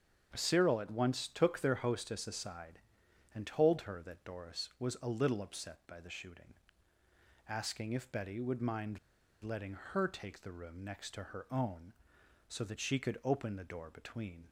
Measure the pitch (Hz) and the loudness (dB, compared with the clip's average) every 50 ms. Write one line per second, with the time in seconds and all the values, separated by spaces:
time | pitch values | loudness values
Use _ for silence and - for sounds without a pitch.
0 | _ _ _ _ _ _ - 117 - - 160 175 180 170 123 107 104 - 110 113 | _ _ _ _ _ _ -6 -2 2 4 6 6 8 6 6 4 2 -2 2 4
1 | 123 127 127 - - - - - 165 175 170 - - 139 127 - - 123 120 110 | 4 4 4 2 -4 -6 4 6 6 6 6 4 4 4 4 4 4 2 2 2
2 | - - 107 - - 110 98 - - 101 87 85 82 82 85 - - _ _ _ | -2 -6 -6 -6 -4 -6 -6 -6 -6 -6 -6 -8 -10 -12 -14 -20 -20 _ _ _
3 | _ _ _ _ _ _ - 113 104 - - - 156 160 170 151 - 104 95 87 | _ _ _ _ _ _ -8 -6 -6 -4 6 8 8 8 8 6 -2 -6 -8 -6
4 | 82 90 85 - _ - 90 90 87 85 82 - - - - _ 123 123 120 - | -8 -10 -12 -10 _ -10 -8 -8 -10 -8 -8 -8 -8 -8 -6 _ -2 -2 -2 -2
5 | - 123 117 110 139 139 120 101 98 92 - - - 95 80 _ _ - 87 85 | -4 -2 2 4 4 4 4 2 -2 -6 -8 -8 -8 -8 -10 _ _ -14 -14 -12
6 | 82 87 - - - 92 85 82 - - - _ _ - _ _ _ _ _ _ | -10 -10 -12 -10 -12 -12 -14 -16 -18 -20 -20 _ _ -20 _ _ _ _ _ _
7 | _ _ _ _ _ _ - _ _ - 107 110 107 - - - 110 110 117 127 | _ _ _ _ _ _ -20 _ _ -4 -2 -2 -2 -2 -4 -4 -2 0 0 -2
8 | - - - 110 98 95 98 113 123 123 127 117 120 120 113 110 107 107 104 98 | -2 -2 -4 -4 -2 -2 -4 -2 0 0 0 2 2 0 2 0 -2 -4 -6 -8
9 | _ _ _ _ _ _ _ _ 107 110 113 104 98 98 98 - - - - 196 | _ _ _ _ _ _ _ _ -4 -4 -4 -2 -4 -6 -8 -8 -10 -2 2 2
10 | 190 185 - - - 98 87 - - 98 90 85 85 85 82 90 98 101 101 - | 2 2 -2 -6 -8 -8 -8 -8 -10 -10 -8 -8 -10 -10 -8 -8 -6 -6 -8 -8
11 | - - - 107 95 - - 95 85 - 131 131 131 107 90 82 85 92 - _ | -8 -10 -8 -8 -8 -6 -8 -8 -6 -2 2 2 2 2 -2 -8 -12 -16 -18 _
12 | - _ _ - - - - _ _ _ - - 117 92 107 - - - 139 131 | -20 _ _ -20 -20 -20 -20 _ _ _ -4 -4 -4 -4 -2 -4 0 0 0 2
13 | - 127 110 - - 131 143 135 - 110 101 92 90 82 87 85 80 80 - - | 2 0 -2 0 2 2 2 2 2 -4 -4 -4 -6 -8 -8 -8 -8 -10 -14 -14
14 | - - - 117 110 98 85 85 85 87 | -14 -8 -6 -6 -6 -6 -8 -12 -16 -16